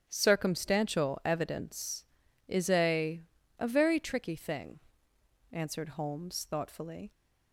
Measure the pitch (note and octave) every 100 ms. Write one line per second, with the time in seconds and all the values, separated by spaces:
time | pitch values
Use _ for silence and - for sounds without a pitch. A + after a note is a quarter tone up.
0 | _ - - G3+ F#3+ E3+ - G3+ A3 F3
1 | C#3 C#3 D#3+ E3+ D#3 C#3+ - - - -
2 | _ _ _ _ - F#3+ F3 F3+ E3 D#3+
3 | D#3 E3 - _ _ - A#3+ C4 D#4+ D#4+
4 | - B3+ - D#3+ - C#3+ D#2 - - _
5 | _ _ _ _ _ - D#3 - D#3+ D#3
6 | D3 D3 F3 - - D#3 - - E3 E3
7 | G#3 _ _ _ _